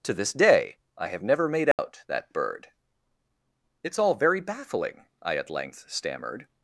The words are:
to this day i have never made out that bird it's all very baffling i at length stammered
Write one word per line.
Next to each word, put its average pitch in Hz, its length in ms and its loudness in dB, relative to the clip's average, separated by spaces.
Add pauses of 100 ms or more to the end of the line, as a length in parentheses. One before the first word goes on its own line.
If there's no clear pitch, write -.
to 117 100 -2
this 98 180 -4
day 131 440 4 (200)
i 87 120 -6
have 90 140 -8
never 147 280 0
made 156 180 0
out - 400 -2
that - 240 -6
bird 57 400 -6 (1120)
it's 185 160 -4
all 202 140 6
very 180 260 4
baffling 190 680 -6 (140)
i 82 140 -2
at 71 140 -4
length 69 400 -8
stammered 64 580 -8 (160)